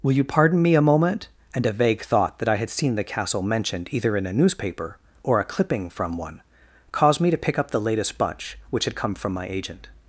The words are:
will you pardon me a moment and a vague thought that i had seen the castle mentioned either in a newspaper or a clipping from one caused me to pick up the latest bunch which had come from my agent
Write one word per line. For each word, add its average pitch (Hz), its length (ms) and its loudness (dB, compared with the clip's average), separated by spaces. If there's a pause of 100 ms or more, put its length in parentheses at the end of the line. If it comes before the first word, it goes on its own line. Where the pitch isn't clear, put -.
will 135 100 4
you 135 100 4
pardon 160 400 4
me 170 100 6
a 151 80 6
moment 156 480 2 (240)
and 123 100 -2
a 113 100 0
vague 113 280 2
thought - 380 0
that 113 100 0
i 110 60 4
had 104 160 -4
seen 131 240 -2
the 104 80 -2
castle 98 400 -4
mentioned 98 480 -2
either 110 260 0
in 95 80 -2
a 92 80 -6
newspaper 101 640 0 (240)
or 120 180 2
a 95 60 -2
clipping 117 460 -4
from 85 260 -6
one 80 240 -10 (500)
caused 147 300 2
me 175 80 2
to 165 80 0
pick - 220 -2
up 143 100 -4
the 113 120 -2
latest 107 360 -2
bunch - 400 -4 (120)
which 117 160 -2
had - 100 -6
come 104 180 -4
from 95 200 -6
my 92 140 -8
agent 95 420 -8 (180)